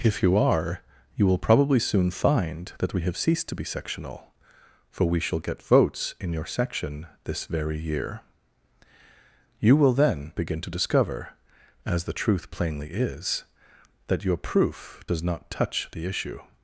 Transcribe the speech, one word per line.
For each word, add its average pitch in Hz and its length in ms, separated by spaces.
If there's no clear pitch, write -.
If 110 200
you 92 120
are, 87 460
you 101 120
will 92 100
probably 139 420
soon 92 320
find 90 680
that - 160
we 90 80
have 87 160
ceased - 320
to - 60
be 82 100
sectional, - 600
for 87 180
we 85 100
shall 85 200
get - 340
votes 113 480
in 85 140
your 80 100
section 80 640
this - 220
very 78 320
year. 78 420
You 113 160
will 139 180
then 95 420
begin 82 260
to 85 100
discover, 90 600
as 87 180
the - 80
truth - 380
plainly 78 400
is, 87 540
that 92 180
your 90 120
proof - 680
does 82 160
not 87 260
touch - 440
the 85 140
issue. 76 340